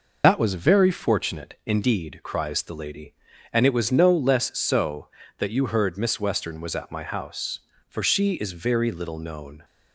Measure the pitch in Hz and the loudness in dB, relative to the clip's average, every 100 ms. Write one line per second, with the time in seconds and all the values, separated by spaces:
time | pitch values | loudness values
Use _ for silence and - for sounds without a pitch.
0 | _ _ 175 202 113 92 107 202 185 175 | _ _ 4 6 0 2 4 6 4 2
1 | - 101 - 78 - - - 107 120 104 | 0 0 0 -8 -12 -12 -2 0 2 0
2 | 78 82 - 87 76 76 - 78 76 73 | -2 -10 -6 -4 -2 -4 -6 -8 -8 -10
3 | 73 _ _ - - 117 131 120 110 127 | -16 _ _ -20 -4 2 2 2 2 4
4 | 180 175 131 131 - - - 123 82 73 | 6 6 2 2 0 -6 0 0 0 -4
5 | - _ - _ 101 117 127 110 101 87 | -12 _ -20 _ -4 -2 0 0 0 -2
6 | 113 - 101 - 85 80 82 82 - 80 | -4 -2 -2 -2 -6 -8 -6 -6 -6 -10
7 | 80 101 76 - - - _ _ _ - | -6 -8 -8 -10 -10 -12 _ _ _ -4
8 | 98 - 202 190 104 87 117 117 117 85 | -2 0 0 -2 -6 -4 0 2 0 -2
9 | 85 80 80 78 71 76 - _ _ | -6 -6 -6 -8 -10 -16 -20 _ _